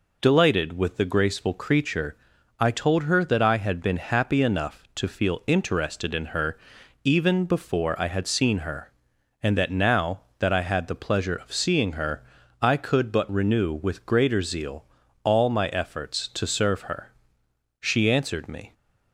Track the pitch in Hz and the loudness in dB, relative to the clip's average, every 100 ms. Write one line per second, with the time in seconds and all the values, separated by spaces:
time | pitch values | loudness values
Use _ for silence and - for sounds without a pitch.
0 | _ _ 127 143 170 101 80 87 90 - | _ _ 4 6 6 4 -2 -2 -2 0
1 | 92 98 98 - 95 - - 147 147 85 | 0 2 2 0 -4 -6 0 0 0 -6
2 | 73 - _ _ _ _ 117 117 151 160 | -6 -10 _ _ _ _ -2 2 0 0
3 | 147 180 170 117 110 110 101 87 95 90 | 2 0 2 2 2 2 -2 -2 -2 -2
4 | - 120 127 139 127 90 76 - _ - | -2 -2 0 0 2 0 -4 -10 _ -6
5 | 95 - 98 85 - 175 - 87 76 - | -6 -2 -2 0 0 0 0 -2 -2 -6
6 | 82 80 80 82 78 - - - - _ | -6 -4 -6 -4 -4 -6 -20 -20 -20 _
7 | 135 165 170 185 180 170 - 87 82 82 | 0 2 2 0 0 -2 -2 -2 -2 -2
8 | 87 92 92 - 127 98 80 73 - _ | -2 -2 -4 0 0 0 -4 -10 -14 _
9 | _ _ _ _ 107 98 85 92 101 117 | _ _ _ _ 0 2 0 2 2 2
10 | 85 95 _ _ 98 92 87 95 85 90 | 0 -6 _ _ 0 0 0 -4 -2 -10
11 | - 101 92 87 - - - 175 101 78 | -2 -2 0 -6 -6 -4 0 0 0 -2
12 | 78 73 - - _ _ 120 143 - 131 | -6 -6 -12 -20 _ _ 0 0 0 0
13 | 120 107 - 98 98 117 90 76 95 87 | 2 -2 0 0 2 2 0 -2 -4 -6
14 | - 117 135 110 85 85 73 69 _ _ | 0 2 2 0 -2 -6 -8 -10 _ _
15 | _ _ 107 110 123 113 92 90 85 80 | _ _ 2 4 4 2 0 -2 -4 -8
16 | 73 - - - 87 - 104 92 - - | -8 -8 -8 -6 -6 0 0 0 -6 -10
17 | - _ _ _ _ _ _ _ - 113 | -12 _ _ _ _ _ _ _ -2 2
18 | 107 131 135 82 - 78 - _ _ _ | 4 2 0 -8 -8 -14 -14 _ _ _
19 | _ | _